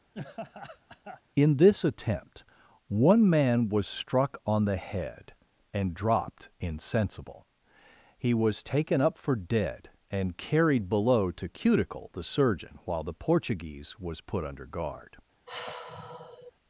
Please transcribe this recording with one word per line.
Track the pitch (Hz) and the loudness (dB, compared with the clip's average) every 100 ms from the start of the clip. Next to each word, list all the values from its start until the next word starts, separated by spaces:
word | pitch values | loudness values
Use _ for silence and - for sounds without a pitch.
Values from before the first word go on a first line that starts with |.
| _ 208 147 - - - - - _ - - - _ - | _ -14 -12 -12 -16 -16 -18 -20 _ -20 -20 -20 _ 2
In | 147 135 | 4 6
this | 185 208 | 6 6
attempt, | 160 - - 101 - - _ _ _ _ _ | -2 -2 -4 -4 -6 -20 _ _ _ _ _
one | 104 143 226 208 | 4 6 8 6
man | 160 131 120 113 | 6 4 2 2
was | 104 95 | 0 0
struck | - - 127 139 - - | -8 -2 0 0 -4 0
on | 107 104 | 2 2
the | 92 | 0
head, | - 98 71 60 - - _ _ _ | -4 -6 -6 -10 -20 -20 _ _ _
and | 104 95 | -2 -2
dropped | 85 107 110 - _ - _ | -2 0 0 -2 _ -20 _
insensible. | 87 76 - 117 98 - 67 - _ _ _ _ - - _ _ | -6 -6 -2 0 0 -4 -16 -18 _ _ _ _ -20 -20 _ _
He | 123 | 0
was | 117 110 101 | 2 2 0
taken | - 139 160 151 | -2 -2 0 2
up | 151 - | 2 0
for | - | -2
dead, | 120 87 113 85 60 - _ _ | -2 0 0 0 -6 -18 _ _
and | 98 92 87 | -4 -2 -4
carried | - 151 165 131 92 | -2 2 4 2 2
below | 104 110 123 92 | 0 4 4 2
to | - 87 | -2 -10
Cuticle, | - 233 180 101 65 - | -2 2 2 0 -6 -10
the | - | -10
surgeon, | - - 135 87 - - | -6 2 2 2 -6 -14
while | - 82 | -6 -4
the | 80 | -6
Portuguese | 82 - 165 - 95 82 71 71 - | -6 0 0 0 -6 -6 -12 -16 -10
was | 87 80 | -10 -10
put | - 101 | -6 -6
under | 73 69 67 | -4 -10 -10
guard. | 87 78 - - - _ _ - - - 494 - 494 - - - 494 - _ | -6 -6 -8 -18 -20 _ _ -16 -12 -12 -12 -14 -16 -16 -16 -18 -20 -20 _